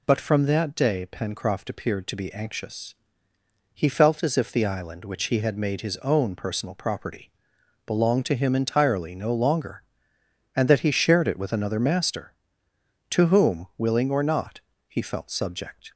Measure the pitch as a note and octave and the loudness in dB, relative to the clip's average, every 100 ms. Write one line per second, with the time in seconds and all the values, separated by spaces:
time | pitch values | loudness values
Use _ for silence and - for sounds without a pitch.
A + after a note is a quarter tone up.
0 | - C#3 - D3 C#3 D3+ D#3+ - B2+ F#2+ | 2 2 4 2 4 2 0 2 2 2
1 | F2+ - G#2+ G#2+ A2+ G2 - - - G2+ | -6 -6 -6 -2 -2 -2 -6 -4 -2 -2
2 | F#2+ G2 F#2+ G2+ G#2+ - - - - - | -4 -8 -8 -6 -8 -8 -12 -14 -16 -20
3 | _ _ _ _ _ _ _ - D3 - | _ _ _ _ _ _ _ -2 -2 6
4 | D#3 D#3 D#3 C3 A#2 A#2+ G#2 F#2+ E2+ E2 | 4 4 -2 0 0 0 0 -2 -8 -12
5 | F2 F#2 - A2+ A2 G2+ G#2 G2 G#2+ - | -10 -8 -2 0 0 -2 -4 -4 -6 -6
6 | C3 D#3 A#2 F2+ F#2+ - F#2 F2+ A2+ G#2 | 0 0 0 -4 -6 -6 -8 -6 -4 -4
7 | F2 - - _ _ _ _ _ - G#2+ | -6 -12 -20 _ _ _ _ _ -4 2
8 | A2+ B2 B2 B2+ C3+ C3 C3+ D3 C#3+ G2 | 4 2 0 0 2 0 2 2 2 0
9 | E2 F2+ G#2+ A#2 B2 E3 - - _ _ | -4 -6 -4 0 0 0 -4 -14 _ _
10 | _ _ _ _ _ - C3 C#3+ D3+ - | _ _ _ _ _ 0 4 4 4 0
11 | - E3+ C3+ F2+ G2 G#2+ G#2 G#2+ B2 F3+ | 4 4 2 -2 -4 -2 -2 0 0 0
12 | E3 - - _ _ _ _ _ _ _ | -2 -6 -14 _ _ _ _ _ _ _
13 | _ - E3+ G3 C#3+ E2+ F2 - A2+ A2+ | _ 2 6 6 4 0 -10 -2 2 2
14 | C3 C#3 D3 D#3 - - _ _ _ - | 2 0 0 0 -4 -14 _ _ _ -6
15 | - - - - F#2 F2+ - - - | -4 -8 -6 -6 -4 -6 -10 -14 -20